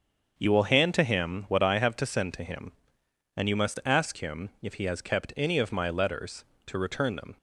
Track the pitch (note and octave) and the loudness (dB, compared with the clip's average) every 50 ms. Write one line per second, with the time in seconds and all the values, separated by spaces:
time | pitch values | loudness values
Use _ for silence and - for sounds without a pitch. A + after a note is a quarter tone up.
0 | _ _ _ _ _ _ _ _ - G#2 G#2 G#2 G2+ - C3 C3+ D#3+ F3 F3 - | _ _ _ _ _ _ _ _ 2 6 6 6 6 6 6 6 6 6 4 2
1 | D#3+ A2+ A2 F#2 E2+ E2 F2 G2+ G2+ - F#2+ F#2+ F#2+ F#2+ G2 G#2+ B2 A#2+ A2+ - | 2 4 2 0 0 0 -4 -6 -4 0 2 4 4 4 4 4 2 0 0 -2
2 | C3+ - - A#2 F#2+ F2 - - E2+ - E2+ - - - - _ _ _ _ _ | -6 -4 -2 -2 -2 -2 -6 -10 -10 -10 -10 -10 -12 -16 -16 _ _ _ _ _
3 | _ _ _ _ _ _ _ - G2+ G#2 G2+ G#2 G#2 G2+ - - - C3 C3+ D#3 | _ _ _ _ _ _ _ -2 0 0 2 2 0 0 -2 -4 0 2 2 2
4 | E3 - - - F#2+ D#2+ D2+ D#2+ F#2+ G#2 _ _ - G2 - - G2+ F#2 F2 - | 2 -2 -8 -8 -8 -6 -6 -8 -10 -10 _ _ -12 -10 -6 -4 -4 -4 -4 -6
5 | - - G#2+ F#2+ - - - C#3+ C#3+ D#3+ F3+ D3+ A#2 - G#2+ F#2+ F2 F2 E2+ F2+ | -2 -2 -2 -2 -2 -4 -6 -4 -2 0 0 0 0 0 -2 -2 -2 -2 0 0
6 | F#2+ G2 - - - F2 - - - _ _ _ _ - - F#2+ F#2 F2+ - - | 0 0 -2 -6 -8 -10 -12 -16 -18 _ _ _ _ -8 -4 -4 -4 -4 -2 -2
7 | C#3 B2+ G2 D2 - - - _ | -2 -2 -2 -6 -10 -14 -18 _